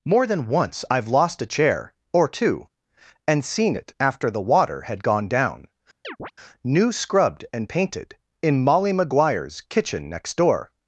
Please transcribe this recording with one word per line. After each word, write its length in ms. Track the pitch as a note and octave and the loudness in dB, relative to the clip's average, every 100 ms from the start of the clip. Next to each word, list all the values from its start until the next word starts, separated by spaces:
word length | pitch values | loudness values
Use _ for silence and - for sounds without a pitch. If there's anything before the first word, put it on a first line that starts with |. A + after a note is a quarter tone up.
More 220 | - A3 | 2 2
than 220 | B3+ G3 A2 | 2 -2 0
once 360 | D3 B2 - - | 0 0 -6 -2
I've 180 | B2+ A2 | -2 2
lost 360 | C3 E3+ - | 2 2 -2
a 20 | |
chair 480 | A2+ - D3 E2 A1 _ _ | -6 0 2 0 -6 _ _
or 160 | F3 D#3+ | 2 2
two, 420 | - A3 E2 - _ _ _ - _ - | 2 0 0 -6 _ _ _ -20 _ 0
and 180 | D3+ | 0
seen 300 | - - A3 | 0 -2 0
it 200 | A#2+ - _ | -2 -8 _
after 320 | C3+ - B2 | -2 0 -4
the 100 | G#2 | -2
water 400 | G2 E3 D#3+ C#2 | 2 2 2 -4
had 200 | - G2 | -8 -4
gone 260 | A#2 G#2 G2+ | 0 0 0
down, 380 | B2 A#2+ B1+ - _ _ _ - - - - - _ | 0 -2 -4 -20 _ _ _ -18 -14 -14 -16 -20 _
new 280 | B2 D3+ A#3 | 0 2 2
scrubbed 540 | - - G3 D3 D2 - | -2 -2 2 0 -2 -12
and 160 | A#2+ A2 | -8 -6
painted, 480 | E3 F#3+ - - - _ _ | -4 -4 -6 -14 -20 _ _
in 220 | D#3+ C3+ | 0 2
Molly 280 | C3 E3 G3+ | 4 2 2
Maguire's 680 | F#3 E3 C3 D#3 G2+ C#2+ - | 0 0 2 2 0 -6 -14
kitchen 480 | _ A#2 - E2+ D2 | _ -2 -2 -8 -8
next 260 | E2 - - | -12 -8 0
door. 340 | E3+ F2+ - _ | 2 2 -4 _